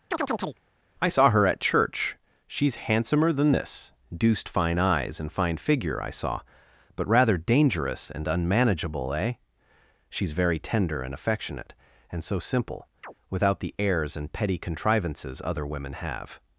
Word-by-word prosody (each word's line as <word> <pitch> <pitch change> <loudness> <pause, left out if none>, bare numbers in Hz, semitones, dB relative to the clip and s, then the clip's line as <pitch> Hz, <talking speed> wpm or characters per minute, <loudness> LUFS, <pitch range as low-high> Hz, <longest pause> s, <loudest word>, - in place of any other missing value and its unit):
"I - - +3
saw - - +7
her - - +5
at - - +2
church, - - +2 0.3
she's 145 -4 -1
handsomer 150 +9 +4
than 145 0 +4
this, 140 - 0 0.2
deuced 110 +3 +2
fine 85 +1 0
eyes 90 -8 +1
and 75 -1 -6
fine 85 -3 0
figure, 145 - 0
I - - -5
saw; - - -3 0.6
but - - -3
rather 115 -3 +6
dangerous 120 - +2
and 75 +1 -5
unmanageable, 85 - +1
eh?" 110 +11 -1 0.8
"She's 95 -5 -2
very 85 0 +1
tender 80 - -1
and 65 +1 -7
affectionate, 105 +11 -4 0.4
and 85 -2 -5
so 95 +1 -1
simple, 125 +7 -3 0.4
without 100 +1 +1
the - - -7
airs 90 -7 0
and 75 0 -7
petty 95 -5 -1
contrivances 85 -6 -1
other 75 - -3
women 70 -2 -7
have." - - -8
90 Hz, 145 wpm, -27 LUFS, 75-110 Hz, 0.8 s, saw